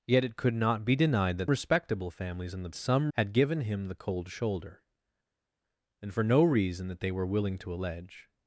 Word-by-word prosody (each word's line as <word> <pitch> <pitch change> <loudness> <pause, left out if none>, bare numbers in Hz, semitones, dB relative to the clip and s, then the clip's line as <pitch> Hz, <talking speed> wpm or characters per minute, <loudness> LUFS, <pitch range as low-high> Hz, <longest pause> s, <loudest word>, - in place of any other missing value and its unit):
Yet 130 +1 +5
it 115 -3 -7
could 125 0 +1
not 115 -1 +1
be 125 +4 +4
denied 110 - +3
that 95 +8 -1
respectable 130 - +1
families 90 0 -8
in 95 - -8
the 90 - -9
some 135 +4 +1
had 110 -6 0
given 140 +5 +3
him 105 -3 -4
the 95 -1 -7
cold 90 -3 -6
shoulder, 100 -3 -5 1.2
and 100 -2 -9
for 115 +4 0
no 125 +8 +6
reason 95 - +2
that 90 -1 -9
they 95 0 -2
were 95 0 -2
willing 100 0 -1
to 90 - -8
allege. 90 0 -8
100 Hz, 200 wpm, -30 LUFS, 95-125 Hz, 1.2 s, no